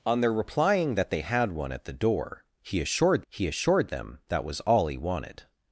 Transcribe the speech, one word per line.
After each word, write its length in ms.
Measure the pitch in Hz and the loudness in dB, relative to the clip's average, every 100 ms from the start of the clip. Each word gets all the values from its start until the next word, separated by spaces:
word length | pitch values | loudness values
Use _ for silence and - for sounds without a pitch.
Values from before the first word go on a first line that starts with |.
On 180 | 113 120 | 2 2
their 120 | 120 | 2
replying 600 | 110 104 - 170 202 156 | 2 -2 0 2 2 2
that 160 | 98 92 | 0 0
they 100 | 82 | -2
had 300 | 78 120 117 | 0 0 0
one 200 | 78 69 | -2 -4
at 140 | 64 | -6
the 80 | - | -8
door, 500 | 67 110 95 - - _ _ | 0 2 2 -4 -12 _ _
he 180 | - 92 | -4 -2
assured 440 | 73 - 175 147 - | -2 2 2 2 -2
he 180 | - 87 | -4 -4
assured 420 | - - 190 104 | 0 2 2 0
them 300 | 69 53 62 _ | -6 -10 -16 _
that 160 | 85 | -4
was 160 | 67 73 | -2 -6
all 260 | - 113 80 | 2 2 2
he 100 | 65 | -2
wanted. 460 | 80 87 - - - _ _ | -4 -4 -6 -16 -20 _ _